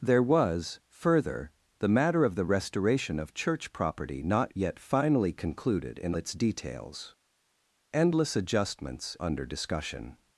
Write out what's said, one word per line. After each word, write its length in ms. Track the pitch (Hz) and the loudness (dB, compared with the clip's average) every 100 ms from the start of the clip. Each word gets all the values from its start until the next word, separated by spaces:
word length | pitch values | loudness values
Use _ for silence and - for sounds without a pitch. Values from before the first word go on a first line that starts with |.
There 200 | 123 123 | 4 4
was, 560 | 123 160 107 85 80 - _ | 6 4 4 0 -4 -12 _
further, 600 | - 170 165 78 60 73 _ _ _ | -2 2 4 2 -6 -10 _ _ _
the 100 | 104 | 2
matter 380 | 113 156 170 | 4 4 4
of 100 | 131 | 2
the 100 | 90 | 2
restoration 720 | 87 98 - 104 101 131 - 78 | 2 2 2 0 2 2 0 -4
of 160 | 78 | -4
Church 360 | - - 160 - | -4 -2 -2 -6
property 520 | - 85 - 69 67 | -2 -2 -2 -8 -4
not 340 | 80 107 - | 0 0 0
yet 240 | 98 90 - | -2 -4 -4
finally 540 | - 131 151 139 95 | -2 0 4 4 2
concluded 680 | - 82 71 131 95 64 53 | -2 -6 -4 -2 -2 -2 -6
in 160 | 85 | -4
its 180 | 85 - | -4 -6
details, 840 | - 117 95 71 62 52 73 - _ _ _ _ _ _ _ _ | -2 -2 -2 -8 -10 -12 -14 -18 _ _ _ _ _ _ _ _
endless 420 | 147 170 165 151 | 2 4 4 2
adjustments 840 | - 92 110 101 - 67 64 - - | 0 0 0 0 -4 -10 -10 -12 -6
under 260 | 85 69 64 | -2 -2 -4
discussion. 720 | 69 - 80 - 64 57 - _ | -8 -4 -4 -4 -10 -12 -16 _